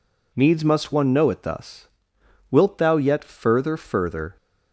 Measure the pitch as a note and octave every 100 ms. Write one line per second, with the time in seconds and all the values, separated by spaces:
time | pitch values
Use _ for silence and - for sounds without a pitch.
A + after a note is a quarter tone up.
0 | _ _ _ - C#3+ D#3+ D3+ D3+ - D3
1 | C#3 C3+ D3+ F2+ - D#2+ - - _ _
2 | _ _ _ _ _ C3 G3 - E3 D#3+
3 | C3+ D3 - - - A#2+ D3 D#3 - G2+
4 | F2 D#2+ D#2 _ _ _ _